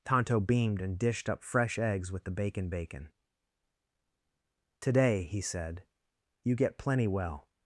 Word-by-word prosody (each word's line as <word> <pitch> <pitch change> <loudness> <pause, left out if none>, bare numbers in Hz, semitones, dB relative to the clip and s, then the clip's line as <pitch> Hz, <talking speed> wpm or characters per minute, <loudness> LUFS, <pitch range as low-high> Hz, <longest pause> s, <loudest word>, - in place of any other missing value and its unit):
Tonto 125 -3 +4
beamed 110 -1 +2
and 95 -1 -4
dished 120 +2 0
up - - -3
fresh 120 -4 +1
eggs 100 -5 -1
with 95 -1 -7
the 95 - -6
bacon 100 0 -3
bacon. 80 -4 -8 1.7
"Today," 130 -7 +4
he 100 +3 -5
said, 90 -1 -5 0.6
"you 125 0 +2
get - - +1
plenty 130 -5 +2
well." 90 -7 -3
100 Hz, 140 wpm, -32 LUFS, 90-120 Hz, 1.7 s, Tonto